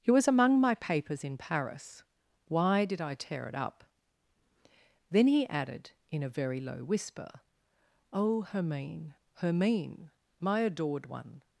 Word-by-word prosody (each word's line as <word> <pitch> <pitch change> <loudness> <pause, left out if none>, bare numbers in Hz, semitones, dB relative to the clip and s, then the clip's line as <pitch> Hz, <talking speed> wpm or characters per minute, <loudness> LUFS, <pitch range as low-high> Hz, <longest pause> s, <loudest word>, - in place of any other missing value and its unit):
It 235 - +5
was 265 +1 +7
among 260 0 +7
my 255 -3 +5
papers 150 -6 -3
in 140 -2 -7
Paris.... - - -5 0.4
Why 185 +5 +3
did 195 -2 -3
I 150 -4 -5
tear - - -7
it - - -10
up?..." - - -6 1.2
Then 215 +8 +7
he 280 -1 +4
added, 145 - -6 0.2
in 155 -2 -4
a 135 - -4
very 130 -1 -3
low 130 0 -9
whisper, 210 +1 -4 0.8
"Oh, 215 +3 +1
Hermine, 160 -6 -6 0.2
Hermine, 180 -1 0 0.3
my 200 +5 +1
adored 155 -9 -2
one!" 65 -1 -13
175 Hz, 140 wpm, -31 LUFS, 145-220 Hz, 1.2 s, was